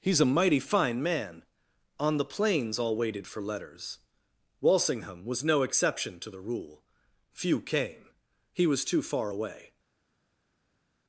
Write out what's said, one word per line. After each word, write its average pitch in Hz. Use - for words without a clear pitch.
He's 185
a 147
mighty 156
fine 135
man." 113
On 151
the 139
plains 139
all 113
waited 107
for -
letters. 98
Walsingham 113
was 123
no 151
exception 123
to 110
the 95
rule. 92
Few 170
came. 131
He 180
was 143
too 160
far 120
away. 104